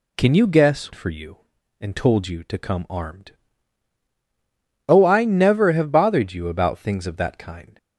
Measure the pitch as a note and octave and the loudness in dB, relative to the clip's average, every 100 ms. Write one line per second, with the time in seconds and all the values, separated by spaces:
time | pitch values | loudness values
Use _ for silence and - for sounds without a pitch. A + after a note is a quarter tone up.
0 | _ - B2 E3 A#3 D#3 D3 C#3+ - - | _ -2 2 4 4 4 4 0 -10 -10
1 | F#2 D#2 D#2 - _ _ _ _ G2+ - | -10 -10 -16 -20 _ _ _ _ -12 -2
2 | C3 A2 F#2 E2+ E2 F#2 - F#2 F2 F#2 | 0 0 -2 -10 -10 -10 -6 -8 -6 -8
3 | E2+ F#2 G2 _ _ _ _ _ _ _ | -10 -14 -20 _ _ _ _ _ _ _
4 | _ _ _ _ _ _ _ _ - F3+ | _ _ _ _ _ _ _ _ 2 4
5 | F3+ G#3 A#3 F#3+ F#3 G#3+ G3 D#3+ D3+ D3+ | 6 2 2 2 2 4 2 0 2 2
6 | G#3 F3 F#2+ F2 E2+ E2+ F2 - - G2 | 2 0 -4 -6 -6 -2 -2 -2 -6 -6
7 | F2 E2 E2+ - - D#2+ - _ _ | -6 -6 -8 -8 -18 -18 -20 _ _